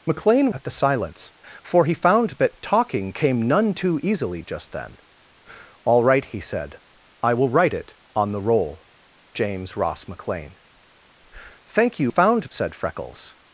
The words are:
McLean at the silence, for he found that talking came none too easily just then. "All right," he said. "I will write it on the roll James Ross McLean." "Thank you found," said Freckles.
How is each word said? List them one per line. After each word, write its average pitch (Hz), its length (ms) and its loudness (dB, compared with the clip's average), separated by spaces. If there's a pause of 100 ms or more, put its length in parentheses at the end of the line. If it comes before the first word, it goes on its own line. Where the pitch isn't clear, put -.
McLean 226 460 2
at 135 100 -10
the 123 60 -8
silence, 117 640 -2 (280)
for 175 220 4
he 165 100 2
found 202 380 2
that - 300 -2
talking 127 500 0
came 127 340 0
none 190 280 2
too 175 280 -2
easily 92 400 -2
just - 300 -10
then. 62 280 -12 (840)
"All 120 220 4
right," 131 180 4
he - 160 -10
said. 76 400 -8 (420)
"I 120 120 2
will 123 160 2
write 151 240 2
it - 240 -10 (180)
on 104 160 0
the 101 100 -4
roll 98 440 0 (480)
James 98 420 -6
Ross 87 320 -4
McLean." 90 500 -10 (1080)
"Thank 233 340 0
you 123 120 0
found," 196 440 2
said 85 240 -4
Freckles. - 640 -10 (180)